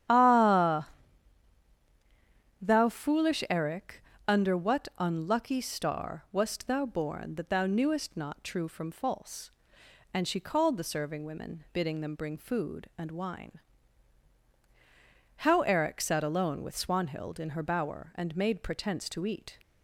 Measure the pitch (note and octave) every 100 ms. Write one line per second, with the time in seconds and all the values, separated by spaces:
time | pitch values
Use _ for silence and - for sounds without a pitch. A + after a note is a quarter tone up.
0 | - A#3+ B3 A#3+ A3 F#3+ E3+ D#3 D3+ -
1 | _ _ _ _ _ _ _ _ _ _
2 | _ _ _ _ _ _ F#3+ A3 A#3 -
3 | - D#4 D#4+ D4+ - F3 D3+ E3+ - -
4 | - - - G#3 F#3+ F3+ F3+ C#4 - -
5 | F3 E3 D#3+ A3+ - C4 - - D#3+ -
6 | - D#3+ - F#3+ G#3+ - - C4 C4+ F3+
7 | D3+ E3 D#3+ D#3+ E3 F#3+ F#3+ G#3 C#4+ D4+
8 | - - D3 - - F#3 E3 - D#3+ -
9 | C4 G3+ - - - _ _ - - -
10 | _ F#3 F3 F#3+ - - D#4+ A3 D#3+ D#3
11 | D3 D#3 D3+ D#3 - E3 - F3+ D#3+ D#3
12 | D3+ D3+ D3+ D3+ - B3 D3+ - - -
13 | D#3+ D#3+ F#3 - - - _ _ _ _
14 | _ _ _ _ _ _ _ _ _ _
15 | - _ _ - D4 F4 - F3+ D#3 -
16 | - D#3 D3+ E3+ F3 C#3 - - - F3+
17 | E3+ C#3 - - D#3+ D3+ D#3 F3 D3 -
18 | - - F3 D#3+ G#3 G3+ - E3 G#3 D#3+
19 | - - G3 G3+ - - _ _